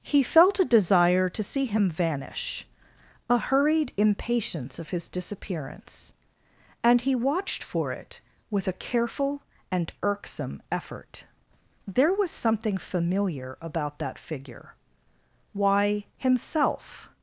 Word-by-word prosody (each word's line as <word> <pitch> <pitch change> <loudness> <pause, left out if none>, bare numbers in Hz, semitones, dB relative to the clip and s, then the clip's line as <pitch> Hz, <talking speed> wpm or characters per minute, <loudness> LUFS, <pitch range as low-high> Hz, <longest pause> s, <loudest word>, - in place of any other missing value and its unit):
He 285 -2 +3
felt 350 +9 +6
a 375 - +5
desire 185 -5 +5
to 215 - -3
see 275 +7 0
him 210 -5 +2
vanish, 160 -5 -3 0.6
a 245 - +6
hurried 290 +6 +2
impatience 205 - 0
of 165 - -8
his 175 -2 -3
disappearance, 180 -4 -6 0.7
and 240 0 +6
he 265 +1 +1
watched 280 +10 +1
for - - -2
it - - -8 0.3
with 195 -2 -1
a - - +1
careful 275 +7 -2 0.3
and 175 -3 -1
irksome 205 0 -3
effort. - - -6 0.6
There 260 - +3
was 395 -4 +1
something 220 -3 +1
familiar 170 -8 -2
about 150 -3 -4
that - - -5
figure. 135 -6 -10 0.8
Why! 205 +1 +2
Himself! 260 +4 0
205 Hz, 120 wpm, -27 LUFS, 175-255 Hz, 0.8 s, felt